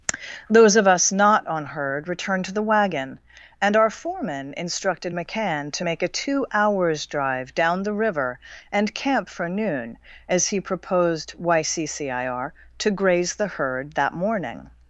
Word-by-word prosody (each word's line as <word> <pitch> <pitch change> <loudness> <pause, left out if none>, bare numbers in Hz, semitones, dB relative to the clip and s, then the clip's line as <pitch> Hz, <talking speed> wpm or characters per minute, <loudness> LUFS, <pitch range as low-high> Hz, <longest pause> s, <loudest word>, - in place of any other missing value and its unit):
Those 220 -1 +9
of 220 -3 +6
us 185 -1 +7
not 205 +2 +5
on 160 -1 -4
herd 140 +2 -5
returned 185 +1 -2
to 190 - -8
the 210 - -1
wagon, 200 -11 +1 0.4
and 200 +2 +3
our 220 0 +6
foreman 155 - -7
instructed 175 +1 -3
McCann 170 -4 -4
to 180 - -4
make 170 -1 -3
a 180 - 0
two 275 - -2
hours' 190 -8 +2
drive 135 -3 -3
down 175 +3 +1
the 210 0 -3
river 145 - -1 0.4
and 205 +1 +1
camp 255 -8 -1
for 175 -2 -5
noon, 185 - -4 0.3
as 180 -1 +3
he 200 -3 -1
proposed 175 -3 -2
yccir 145 -6 -2 0.3
to 215 - +1
graze 180 -2 +1
the 210 -1 -2
herd 135 -2 -5
that 140 -3 +1
morning. 170 - -4
180 Hz, 155 wpm, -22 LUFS, 150-205 Hz, 0.4 s, Those